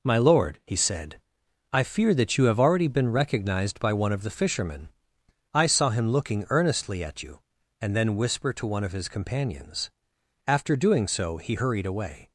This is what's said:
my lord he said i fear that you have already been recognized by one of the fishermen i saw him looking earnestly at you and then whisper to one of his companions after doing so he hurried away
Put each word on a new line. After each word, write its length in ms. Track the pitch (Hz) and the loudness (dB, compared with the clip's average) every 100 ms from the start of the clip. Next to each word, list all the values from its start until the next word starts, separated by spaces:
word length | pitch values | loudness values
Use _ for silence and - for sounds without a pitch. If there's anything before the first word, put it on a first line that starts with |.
my 140 | 131 113 | 2 4
lord 420 | 127 165 82 - | 6 6 4 -6
he 100 | - | -6
said 440 | 78 - 90 78 - _ _ _ _ _ | -2 0 -2 -8 -16 _ _ _ _ _
i 120 | 135 | -2
fear 300 | 131 - 226 | 0 2 2
that 220 | 151 110 - | 4 2 4
you 80 | |
have 140 | 123 110 | 4 6
already 280 | 139 180 165 | 4 4 0
been 240 | 131 123 | 0 0
recognized 680 | 120 143 117 98 95 101 - | 0 0 -2 0 0 -2 -2
by 140 | 107 | -2
one 180 | 104 104 | 0 0
of 120 | 101 | 0
the 80 | 104 | -4
fishermen 580 | - 190 - 87 73 78 _ _ _ _ _ _ | -2 -2 -2 -4 -6 -14 _ _ _ _ _ _
i 140 | 147 165 | 0 2
saw 220 | - 139 | 2 2
him 200 | 113 113 | 2 0
looking 360 | 135 - 104 95 | 0 0 -6 0
earnestly 540 | 147 175 - - 92 | 2 2 0 -4 -6
at 200 | 80 - | -6 -10
you 200 | 69 67 _ _ _ _ | -16 -18 _ _ _ _
and 160 | 104 104 | -2 0
then 200 | 113 104 | 2 0
whisper 360 | 120 - 139 | -2 -2 -6
to 140 | - 113 | -4 -4
one 160 | 104 | -4
of 100 | 101 | -4
his 160 | 95 90 | -4 -6
companions 800 | 107 95 127 135 71 - - - _ _ _ _ _ - | -8 -4 -4 -4 -6 -12 -10 -10 _ _ _ _ _ -2
after 300 | 143 - 143 | -2 0 0
doing 300 | 185 180 98 | 2 2 0
so 300 | - 85 82 | -2 -4 -6
he 180 | - | -6
hurried 340 | 110 127 107 95 | -2 -2 -2 -4
away 380 | 98 95 - - | -6 -8 -12 -20